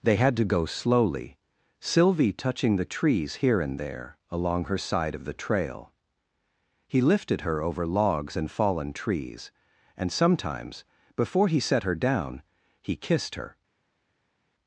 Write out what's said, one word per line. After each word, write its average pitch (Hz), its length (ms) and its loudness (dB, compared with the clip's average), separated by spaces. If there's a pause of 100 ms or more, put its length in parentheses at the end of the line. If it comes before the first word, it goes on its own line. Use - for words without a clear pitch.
They 110 120 6
had 123 220 4
to 113 80 2
go 87 200 2
slowly, 82 720 0 (420)
Sylvie 165 540 4
touching 123 420 0
the 90 140 -2
trees 98 460 0
here 117 260 2
and 69 180 -2
there, 67 380 -8 (140)
along 87 340 0
her 95 120 -2
side 80 360 -2
of 69 120 -10
the 73 80 -6
trail. 73 580 -4 (960)
He 131 140 2
lifted 135 400 2
her 80 200 -2
over 85 240 -2
logs 85 500 0
and 78 140 -2
fallen 85 440 0
trees, 67 580 -4 (440)
and 92 160 -2
sometimes, 73 720 0 (320)
before 175 320 0
he 160 120 2
set 123 240 0
her 92 120 0
down, 82 460 -2 (400)
he - 140 -4
kissed - 400 -4
her. - 220 -10 (1080)